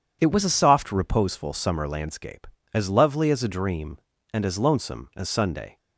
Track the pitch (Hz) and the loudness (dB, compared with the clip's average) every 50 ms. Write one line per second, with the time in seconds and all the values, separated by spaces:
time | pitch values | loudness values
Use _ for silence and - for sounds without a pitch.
0 | _ _ _ _ 165 160 147 208 196 180 - - 170 147 139 143 - - 104 95 | _ _ _ _ 0 2 2 2 2 2 2 4 6 6 6 6 4 -2 -2 -2
1 | 90 - - 113 101 92 - - - 73 71 - - 98 87 78 76 71 76 76 | 0 2 2 2 2 2 -2 -6 -8 -8 -6 -4 -2 -2 -2 -2 -4 -4 -4 -6
2 | 78 78 - - - - - - - - _ _ _ _ - 110 101 95 98 110 | -6 -8 -10 -12 -14 -16 -16 -16 -20 -20 _ _ _ _ -4 -4 -2 2 4 4
3 | 147 151 135 151 160 151 147 117 123 107 87 92 95 98 90 80 76 76 76 - | 4 4 4 0 0 0 0 0 -2 -4 -4 -2 -2 -2 -2 -4 -6 -10 -12 -16
4 | _ _ _ _ _ _ - 110 101 98 87 98 113 151 156 123 - - 64 58 | _ _ _ _ _ _ -4 -2 -2 -2 -2 0 2 2 2 0 -2 -6 -10 -12
5 | - - _ - 95 - - 117 107 92 76 65 53 50 - _ _ _ _ | -12 -16 _ -10 -8 -4 0 0 0 0 -2 -6 -10 -14 -18 _ _ _ _